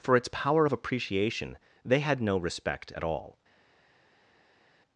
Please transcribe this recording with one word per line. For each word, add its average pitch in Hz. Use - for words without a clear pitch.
For 127
its 120
power 156
of 147
appreciation 101
they 131
had 143
no 104
respect -
at -
all. 80